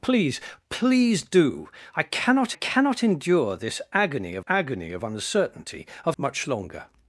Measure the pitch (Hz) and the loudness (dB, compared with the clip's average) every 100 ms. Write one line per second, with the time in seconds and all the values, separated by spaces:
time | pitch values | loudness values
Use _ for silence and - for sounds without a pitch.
0 | - 254 151 - - - _ - 254 254 | 2 2 2 -2 -10 -18 _ 0 4 4
1 | 240 202 - 185 147 78 156 - - - | 4 2 4 4 4 0 -12 -18 -6 -4
2 | - - - 269 247 - - 254 277 240 | -2 0 2 2 2 -4 -2 2 2 2
3 | 226 165 165 175 110 92 110 - - 196 | 2 2 2 2 2 -2 -6 -8 -2 0
4 | 202 139 90 92 - 196 147 107 82 90 | 0 -2 -6 -8 -2 -2 -2 -6 -6 -8
5 | 110 107 - 214 185 - - 76 - - | -6 -6 -2 0 0 -4 -16 -14 -16 -6
6 | 170 156 139 - 147 117 87 76 - _ | -4 -2 -4 -4 -4 -4 -6 -12 -16 _